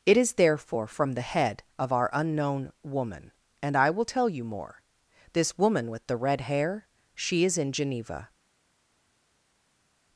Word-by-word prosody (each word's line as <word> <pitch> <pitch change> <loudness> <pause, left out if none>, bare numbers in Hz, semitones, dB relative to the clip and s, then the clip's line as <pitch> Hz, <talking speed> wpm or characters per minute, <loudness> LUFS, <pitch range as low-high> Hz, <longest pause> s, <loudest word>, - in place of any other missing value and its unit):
It 200 +3 +9
is 245 -1 +5
therefore 150 - +3
from 135 +4 -1
the 125 - -4
head 125 - 0
of 130 0 -3
our 125 -1 +3
unknown 145 -2 -1
woman. 135 - -6 0.3
And 145 0 -2
I 135 +1 +7
will 225 +9 0
tell 245 0 +1
you 130 - -7
more. 110 -3 -10 0.5
This 165 0 +1
woman 200 - +3
with 115 0 -11
the 125 - -1
red 135 +3 0
hair 150 +10 -2 0.3
she 175 -1 +1
is 185 -1 +3
in 140 -4 -1
Geneva." 130 -6 -4
145 Hz, 155 wpm, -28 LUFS, 130-170 Hz, 0.5 s, It